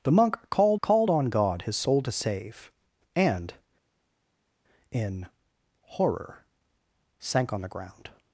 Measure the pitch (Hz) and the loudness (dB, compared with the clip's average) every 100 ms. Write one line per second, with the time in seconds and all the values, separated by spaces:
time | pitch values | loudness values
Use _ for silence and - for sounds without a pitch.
0 | 135 180 226 - _ - 208 208 - 220 | 4 4 4 0 _ 2 2 2 2 2
1 | 220 160 131 107 101 87 - 104 - 139 | 4 2 2 2 0 0 -4 -2 2 0
2 | 131 - 110 98 101 - - _ _ _ | 0 -4 -4 -6 -10 -16 -20 _ _ _
3 | _ 165 185 92 85 - _ _ _ _ | _ 0 0 0 -8 -14 _ _ _ _
4 | _ _ _ _ _ _ _ _ _ 123 | _ _ _ _ _ _ _ _ _ -6
5 | 104 95 90 _ _ _ _ _ _ - | -4 -6 -12 _ _ _ _ _ _ -2
6 | 180 87 - - _ _ _ _ _ _ | -2 -2 -10 -18 _ _ _ _ _ _
7 | _ _ - 135 123 104 95 95 92 - | _ _ -4 -2 -2 -6 -6 -10 -12 -16
8 | - _ _ | -20 _ _